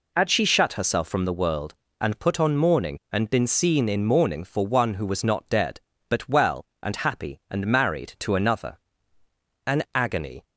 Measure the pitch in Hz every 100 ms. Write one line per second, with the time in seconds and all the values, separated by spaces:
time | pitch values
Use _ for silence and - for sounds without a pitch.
0 | _ 170 185 - 214 - 165 - 95 87
1 | 82 95 92 87 87 76 76 - _ _
2 | 110 104 170 165 156 147 170 160 85 71
3 | _ 104 110 127 120 - 175 151 113 104
4 | 107 143 135 76 90 - 101 127 117 98
5 | 101 95 110 107 _ 110 78 - _ _
6 | _ 117 - 143 107 67 - _ 101 101
7 | 151 - 80 67 _ 98 98 127 131 73
8 | - - - 95 107 113 - - _ _
9 | _ _ _ _ _ _ - 147 - 131
10 | 117 87 71 64 _